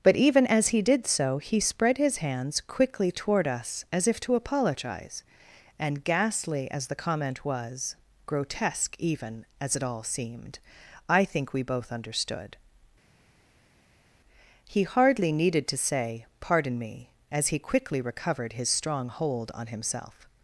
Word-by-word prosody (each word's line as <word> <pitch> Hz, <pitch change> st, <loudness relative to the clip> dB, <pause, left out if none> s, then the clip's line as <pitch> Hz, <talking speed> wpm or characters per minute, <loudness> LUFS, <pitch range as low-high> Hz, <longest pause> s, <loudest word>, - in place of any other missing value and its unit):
But 190 Hz, -, +9 dB
even 275 Hz, 0 st, +7 dB
as 220 Hz, -3 st, +5 dB
he 225 Hz, -2 st, +3 dB
did 250 Hz, +3 st, +4 dB
so, 135 Hz, -2 st, +2 dB
he 215 Hz, +10 st, 0 dB
spread 230 Hz, +5 st, +3 dB
his 290 Hz, -2 st, +3 dB
hands 140 Hz, -1 st, -2 dB
quickly 240 Hz, -8 st, +1 dB
toward 200 Hz, -3 st, +1 dB
us 120 Hz, -4 st, -4 dB
as 180 Hz, +4 st, +2 dB
if 230 Hz, -, +3 dB
to 250 Hz, -, +2 dB
apologize, 240 Hz, -, -2 dB, 0.6 s
and 145 Hz, -2 st, -3 dB
ghastly 165 Hz, -6 st, 0 dB
as 140 Hz, -3 st, -4 dB
the 140 Hz, -, -5 dB
comment 145 Hz, -5 st, -3 dB
was, 130 Hz, -1 st, -4 dB, 0.3 s
grotesque 140 Hz, -2 st, -2 dB
even, 115 Hz, -10 st, -4 dB
as 140 Hz, -1 st, +1 dB
it 140 Hz, -, -3 dB
all 120 Hz, -3 st, -5 dB
seemed, 120 Hz, -1 st, -6 dB, 0.5 s
I 180 Hz, +4 st, +6 dB
think 165 Hz, -9 st, -4 dB
we 135 Hz, -1 st, -1 dB
both 125 Hz, -1 st, -5 dB
understood. 115 Hz, -2 st, -5 dB, 2.1 s
He 200 Hz, -, +1 dB
hardly 210 Hz, -3 st, +4 dB
needed 155 Hz, -2 st, +2 dB
to 135 Hz, -, 0 dB
say, 115 Hz, -4 st, -1 dB, 0.2 s
"Pardon 150 Hz, -8 st, +1 dB
me," 120 Hz, +2 st, -11 dB, 0.2 s
as 145 Hz, 0 st, +3 dB
he 155 Hz, -3 st, 0 dB
quickly 255 Hz, -, -1 dB
recovered 120 Hz, -1 st, -4 dB
his 120 Hz, 0 st, -2 dB
strong 140 Hz, -5 st, +1 dB
hold 125 Hz, -3 st, -4 dB
on 115 Hz, 0 st, -9 dB
himself. 115 Hz, -1 st, -6 dB
145 Hz, 145 wpm, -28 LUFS, 125-190 Hz, 2.1 s, But